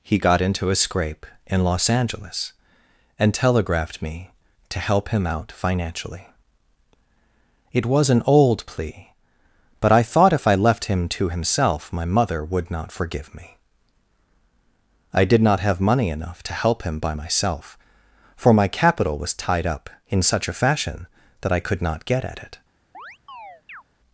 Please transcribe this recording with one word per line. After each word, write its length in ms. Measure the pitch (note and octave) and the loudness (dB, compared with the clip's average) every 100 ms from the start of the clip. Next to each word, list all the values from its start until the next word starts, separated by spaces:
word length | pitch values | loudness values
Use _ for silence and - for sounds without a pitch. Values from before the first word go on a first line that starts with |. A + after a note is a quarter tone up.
He 140 | - G#2 | 0 0
got 240 | F2+ F2 | 4 2
into 280 | F#2 G2 F#2 | 2 0 -2
a 60 | |
scrape 500 | F#2+ - F#2 D#2 D#2 - - - | 0 -2 -2 -4 -8 -18 -20 -4
in 160 | F#2+ | 0
Los 260 | F2+ F2 - | 0 0 0
Angeles, 640 | A#2+ A#2+ - G#2 - - _ _ _ _ _ _ - | 0 -2 -6 -12 -12 -12 _ _ _ _ _ _ 0
and 140 | G#2+ | 0
telegraphed 680 | - B2+ B2 F#2+ E2+ D2+ - | 2 2 2 2 -2 -4 -8
me 300 | D#2 E2 F2+ _ _ _ _ | -10 -10 -16 _ _ _ _
to 100 | F#2+ | -8
help 300 | - G#2 - | 0 0 0
him 180 | G#2+ F2 | -2 0
out 240 | D#2+ - | -4 -8
financially. 760 | - F#2 F2+ E2+ - - E2 - _ _ _ _ _ _ _ _ _ _ _ _ _ _ | -6 -2 -2 -4 -8 -12 -14 -18 _ _ _ _ _ _ _ _ _ _ _ _ _ _
It 140 | B2 | -2
was 240 | A#2 C#3 C#3+ | 2 2 4
an 140 | A#2+ | 2
old 400 | - D3 C3+ A2 - | 6 6 6 2 -4
plea, 460 | - D#2 - - _ _ _ _ _ _ _ | -8 -8 -10 -20 _ _ _ _ _ _ _
but 120 | G#2+ | 4
I 120 | A2+ | 4
thought 300 | A#2 D#3+ F#3+ | 4 4 4
if 140 | D#3 A2+ | 4 2
I 80 | F#2+ | 4
left 300 | A2+ A#2 - | 4 2 -2
him 220 | F#2+ F2 | -2 -2
to 200 | - F#2 | -2 -4
himself 640 | E2+ D#2+ - C#3 D2+ - | -2 -4 0 0 -2 -6
my 120 | E2+ E2 | -6 0
mother 380 | G#2 A#2 E2 | 0 0 -4
would 280 | D2+ F2+ E2+ | -4 -4 -4
not 200 | E2+ D#2+ | -8 -8
forgive 420 | - E2 D2 - - | -8 -6 -6 -10 -18
me. 220 | - _ _ _ _ _ _ _ _ _ _ _ _ _ _ _ _ | -20 _ _ _ _ _ _ _ _ _ _ _ _ _ _ _ _
I 120 | F#2 F#2+ | 0 4
did 160 | A2+ | 6
not 180 | A2 G2 | 6 4
have 220 | G2+ F2+ | 0 0
money 280 | F#2+ B2+ G2 | 2 2 0
enough 340 | D#2 D#2+ E2+ | -4 -8 -12
to 100 | - | -12
help 320 | F#2 A#2 A#2 | -2 0 0
him 160 | F#2+ D#2 | -4 -4
by 140 | D#2+ | -4
myself, 680 | D2+ D#2 - G2 D#2 - - _ _ _ _ _ | -6 -6 -4 -2 -4 -10 -20 _ _ _ _ _
for 180 | _ B2 | _ 6
my 140 | G#2+ G2 | 6 4
capital 500 | - E3+ - E2+ D2 | 2 2 2 -4 -2
was 160 | D2 | -8
tied 340 | - - F2 E2 | -8 -2 -2 -2
up 220 | D2 - - _ | -6 -12 -20 _
in 120 | G2 | 0
such 260 | F2 G2+ - | 0 -2 -4
a 60 | |
fashion 540 | F2 B2+ D3+ - E2+ F2 _ _ _ | -2 0 0 -4 -10 -16 _ _ _
that 100 | F#2+ | -2
I 80 | F2+ | -2
could 220 | - E2+ | -2 -4
not 240 | F2 D#2 | -2 -4
get 200 | - B2+ | -4 -4
at 140 | G1+ - | -4 -12
it. 200 | - - _ _ _ - D#5 C6+ - - - - - - _ _ _ | -18 -20 _ _ _ -20 -20 -20 -20 -18 -18 -20 -20 -20 _ _ _